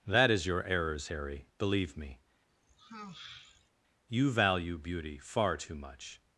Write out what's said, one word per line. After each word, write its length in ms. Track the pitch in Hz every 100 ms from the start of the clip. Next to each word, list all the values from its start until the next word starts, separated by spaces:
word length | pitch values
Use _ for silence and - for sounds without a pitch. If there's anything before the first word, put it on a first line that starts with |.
| -
"That 240 | 107 131
is 140 | 104
your 180 | 85 90
errors, 460 | 95 92 80 76 -
Harry, 420 | 78 71 71 - _
believe 380 | 101 98 87 -
me. 240 | 71 69 _ _ _ _ _ _ - 226 208 165 - - - _ _ _ _ _ _
You 220 | 120 139
value 460 | 113 98 92 87 85
beauty 420 | 82 87 78 71
far 380 | - 123 101 78
too 180 | -
much." 460 | 78 69 67 - - _